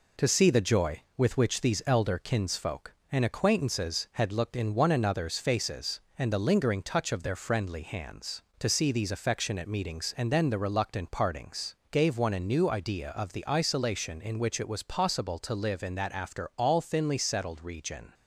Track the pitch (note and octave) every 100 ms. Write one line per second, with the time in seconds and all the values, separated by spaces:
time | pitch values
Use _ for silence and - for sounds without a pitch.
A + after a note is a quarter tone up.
0 | _ - C#3 - F#3+ A#2+ F#2+ G#2+ E2+ D#2
1 | _ - B2 - A#2 - C3 G#2+ - A#2+
2 | G#2 F2+ - A#2+ F#2+ - - C2+ - _
3 | _ C#3 B2 - G3 G#3+ C3+ - E2 -
4 | - - G#2 G#2+ A#2 B2 A2 G#2 D#3+ C#3+
5 | G#2+ F#2+ - - - A#2 - B1+ - -
6 | _ - B2+ G#2 A2 G#3 C3+ G2 - E3+
7 | - G2 F2 F#2 - A#2 F#2+ E2 D2+ G2+
8 | C#2 G1+ - - _ _ A2 - D3+ A#2
9 | G2 G2 - A2+ - G2 E2+ G#2 F2 E2
10 | - - A#2+ D3+ D#3 G#2 G2 G#2 G#2+ G#2+
11 | E2+ - G2+ D2 A1 - - - _ D3
12 | D#3+ A#2 A2+ G2 F#2 C#3 F3+ G#2 F#2 F#2+
13 | C#2+ - G2+ G#2 - D3 D#3+ C#3 B2 G2
14 | - E2 G#2+ A2 A#2 - G#2 G#2 - -
15 | F#3 - G2 E2+ - G#2+ G#2+ F#2+ F#2 F#2
16 | G2 F#2+ F#2 - E2+ - B2 E3 - D#3+
17 | D#3 C#3 - G#2 F#2 D#2+ E2+ E2 - C2+
18 | A1 _